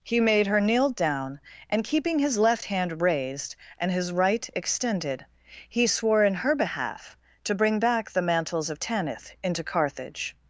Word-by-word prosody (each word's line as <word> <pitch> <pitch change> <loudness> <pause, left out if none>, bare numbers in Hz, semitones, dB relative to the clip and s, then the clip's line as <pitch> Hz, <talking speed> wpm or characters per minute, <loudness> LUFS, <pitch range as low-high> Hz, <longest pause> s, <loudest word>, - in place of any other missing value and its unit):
He 235 0 +1
made 215 -3 +5
her 210 +1 +3
kneel 235 +7 +3
down, 145 - -2 0.3
and 215 +2 +1
keeping 310 +6 0
his 285 -3 +2
left 225 +2 +3
hand 180 -4 -3
raised 140 -6 -1 0.2
and 175 +2 -1
his 180 -1 -2
right 190 +5 +1
extended, 170 - -2 0.5
he 235 0 +3
swore 220 -1 +3
in 200 -2 +4
her 260 +11 +1
behalf 300 - -4 0.3
to 205 - 0
bring 215 +1 +2
back 230 -1 +1
the 185 - +1
mantles 165 -2 -1
of 155 -1 -6
Tanith 205 -7 -4
into 175 -3 -2
Carthage. 155 -5 -3
200 Hz, 165 wpm, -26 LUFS, 170-230 Hz, 0.5 s, made